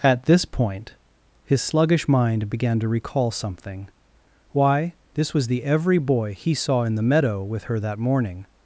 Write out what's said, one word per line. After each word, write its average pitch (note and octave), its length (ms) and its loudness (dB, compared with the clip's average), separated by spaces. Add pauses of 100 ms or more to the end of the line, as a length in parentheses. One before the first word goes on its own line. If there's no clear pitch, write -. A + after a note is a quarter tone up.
At B2+ 220 2
this F3 200 4
point G#2+ 500 -4 (500)
his C3+ 160 2
sluggish D#3+ 460 0
mind A2+ 420 2
began A2+ 300 -2
to A2+ 80 0
recall A#2 420 -2
something: G2 600 -10 (600)
why, C#3+ 420 2 (200)
this D#3 200 -2
was C3+ 140 0
the B2 160 -2
every D#3+ 340 2
boy B2 360 0
he E3 200 -2
saw C3 300 0
in A2+ 120 0
the G#2+ 60 0
meadow A#2 420 2
with G#2 200 -6
her A2+ 160 -4
that G#2 200 -4
morning! A2+ 460 -2 (200)